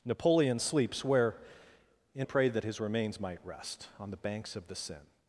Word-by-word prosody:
Napoleon 130 Hz, +1 st, +4 dB
sleeps 125 Hz, -, +1 dB
where 125 Hz, -5 st, +4 dB, 0.8 s
in 135 Hz, -1 st, -4 dB
prayed 130 Hz, -2 st, +3 dB
that 110 Hz, -, 0 dB
his 110 Hz, 0 st, -5 dB
remains 110 Hz, 0 st, -2 dB
might 90 Hz, -4 st, -7 dB
rest, -, -, -9 dB
on 100 Hz, 0 st, -10 dB
the 95 Hz, -, -8 dB
banks 105 Hz, +2 st, -6 dB
of -, -, -10 dB
the -, -, -11 dB
Seine. -, -, -8 dB
115 Hz, 180 wpm, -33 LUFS, 105-130 Hz, 0.8 s, Napoleon